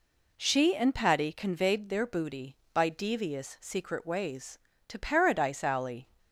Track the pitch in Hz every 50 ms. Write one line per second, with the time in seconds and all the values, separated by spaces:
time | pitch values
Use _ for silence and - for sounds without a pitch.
0 | _ _ _ _ _ _ _ _ - - - 277 294 339 381 - 233 262 262 -
1 | 226 180 156 143 147 151 - - - 196 180 160 185 190 202 214 208 196 196 202
2 | 240 240 - 170 160 151 135 135 127 135 - _ _ _ _ 170 165 165 160 -
3 | 202 208 233 226 220 160 143 135 135 - - _ - - - 196 - - 170 -
4 | - 165 170 196 202 156 131 135 - - - _ _ _ _ _ _ - - 202
5 | - - 294 320 370 349 220 160 147 135 139 - - 143 135 131 127 127 123 120
6 | 127 _ _ _ _ _